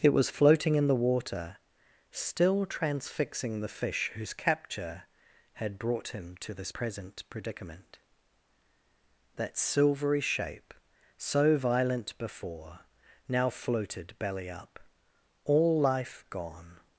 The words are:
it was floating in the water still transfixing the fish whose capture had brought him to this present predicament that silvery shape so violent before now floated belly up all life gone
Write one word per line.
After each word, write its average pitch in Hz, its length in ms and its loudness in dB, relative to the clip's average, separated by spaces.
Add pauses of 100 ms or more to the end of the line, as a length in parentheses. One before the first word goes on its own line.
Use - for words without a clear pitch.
it 147 120 8
was 139 180 4
floating 151 420 6
in 147 140 4
the 139 80 6
water 120 640 0 (520)
still 196 560 0
transfixing 143 960 -2
the 107 60 -2
fish - 480 -4
whose 110 180 -8
capture 92 720 -4 (500)
had 104 240 -6
brought 117 320 -2
him 90 300 -10
to - 160 -10
this 95 160 -8
present 101 640 -8
predicament 95 680 -10 (1400)
that 113 200 -4
silvery 143 640 2
shape - 540 -6 (420)
so 151 400 4
violent 127 640 0
before 85 600 -10 (460)
now 127 220 2
floated 107 720 -4
belly 95 320 -6
up 85 280 -14 (680)
all 160 340 4
life 131 500 0
gone 85 520 -10 (180)